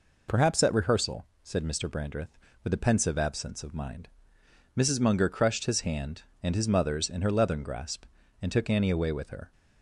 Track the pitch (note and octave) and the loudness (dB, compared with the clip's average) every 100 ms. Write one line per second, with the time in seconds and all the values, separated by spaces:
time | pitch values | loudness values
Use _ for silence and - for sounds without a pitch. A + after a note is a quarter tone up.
0 | _ _ - A2+ D#3 - D3 A2+ G#2 A2 | _ _ -2 4 4 4 4 4 2 2
1 | - C2+ - _ - F#2 D#2+ - E2+ D#2 | 0 -6 -14 _ -4 -2 -2 -4 -4 -4
2 | D2 C#2+ D#2 _ _ _ - E2 B2 A2+ | -6 -6 -10 _ _ _ -4 0 2 2
3 | F2 D2+ D2+ - C#2 B1+ D2 D#2 C#2 A#1 | 2 0 -2 -4 -10 -10 -10 -8 -8 -10
4 | F2 - _ _ _ _ _ - C3+ C3 | -16 -20 _ _ _ _ _ -2 0 2
5 | A#2+ G2 F#2+ - A2+ - - A2+ F2 D2+ | 2 4 2 4 0 2 -2 -2 -2 -4
6 | C#2+ - - _ F2+ F#2 A2 G2 D2+ D2+ | -6 -10 -16 _ -2 0 2 2 2 -2
7 | - F2+ G#2 G#2 G#2+ D#2 C#2+ B1 C#2+ - | -4 -2 0 2 2 0 -4 -8 -8 -12
8 | - _ _ _ F2+ A#2+ A2+ G#2+ G2 E2+ | -14 _ _ _ -2 -2 0 2 2 2
9 | E2 C#2+ - - - _ _ _ | 0 -2 -8 -14 -16 _ _ _